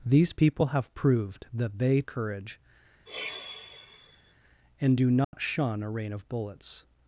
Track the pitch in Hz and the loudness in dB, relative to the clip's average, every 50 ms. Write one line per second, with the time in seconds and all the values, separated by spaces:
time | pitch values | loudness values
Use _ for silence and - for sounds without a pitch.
0 | - 117 131 147 175 - - - 156 156 - - 160 135 143 139 123 _ _ - | 2 6 6 6 6 4 4 4 2 2 4 2 -2 0 0 -4 -4 _ _ 2
1 | - 139 127 117 107 98 98 - - - 120 117 120 110 104 101 127 127 135 139 | 4 4 4 4 0 -4 -8 -14 -16 -10 -4 -4 -4 -4 -2 0 2 2 2 2
2 | 135 - - 127 113 107 104 98 98 110 - _ _ _ _ _ _ _ _ _ | 0 -2 -6 -6 -4 -4 -6 -8 -10 -14 -16 _ _ _ _ _ _ _ _ _
3 | _ - - - - - - - - - - - - - - - - - - - | _ -16 -12 -10 -10 -10 -10 -12 -14 -14 -16 -16 -18 -20 -20 -20 -20 -20 -20 -20
4 | _ _ _ _ _ _ _ _ _ _ _ _ _ _ _ _ 147 135 131 127 | _ _ _ _ _ _ _ _ _ _ _ _ _ _ _ _ 2 2 4 4
5 | 127 123 123 127 139 _ - - - - - - 147 120 107 104 104 107 110 113 | 4 4 4 2 2 _ -4 -8 -6 -4 -2 -2 -2 -2 -2 -4 -4 -4 -4 -6
6 | 107 104 104 101 - _ 123 117 107 104 95 - - - - - _ _ _ _ | -6 -6 -8 -8 -8 _ -6 -6 -6 -6 -10 -12 -14 -14 -14 -16 _ _ _ _
7 | _ | _